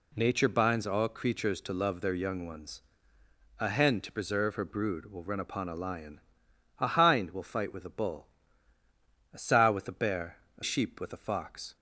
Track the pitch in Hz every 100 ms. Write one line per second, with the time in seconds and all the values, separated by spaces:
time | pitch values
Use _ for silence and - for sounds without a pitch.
0 | _ - 117 123 131 98 113 117 101 101
1 | 110 - 127 113 107 92 - 92 101 90
2 | 95 90 95 95 85 78 76 - _ _
3 | _ _ _ _ - - 107 107 147 107
4 | - - 95 101 104 107 90 104 104 82
5 | 104 95 87 101 92 98 90 82 92 87
6 | 76 76 _ _ _ _ _ - 127 165
7 | 170 135 87 90 - 113 104 95 87 -
8 | 104 78 - _ _ _ _ _ _ _
9 | _ _ _ - - 123 113 98 92 90
10 | 110 92 85 - _ - - - 113 -
11 | 90 90 - 95 76 - - -